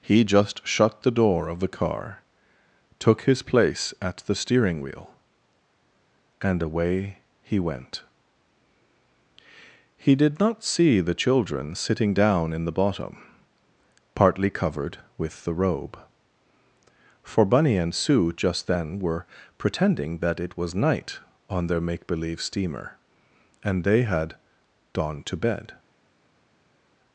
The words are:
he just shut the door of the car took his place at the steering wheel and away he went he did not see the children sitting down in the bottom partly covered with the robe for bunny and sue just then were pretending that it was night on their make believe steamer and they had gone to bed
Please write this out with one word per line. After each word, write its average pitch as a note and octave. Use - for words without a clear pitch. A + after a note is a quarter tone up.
he A2
just G2+
shut -
the B2+
door G#2
of E2+
the F#2
car -
took -
his C3+
place F2+
at F#2
the -
steering G2
wheel -
and F2+
away F2
he -
went D2
he C#3
did D3
not G#3+
see D3+
the F2
children E2+
sitting G#2+
down F#2+
in E2
the E2
bottom F#2
partly F#2+
covered D2+
with -
the E2+
robe D#2+
for -
bunny A#2+
and E2+
sue F#2
just -
then F2
were E2+
pretending G#2
that E2+
it F2
was F2
night A#2
on F2
their E2+
make E2+
believe E2
steamer E2+
and F#2
they G#2
had E2
gone D2+
to -
bed A2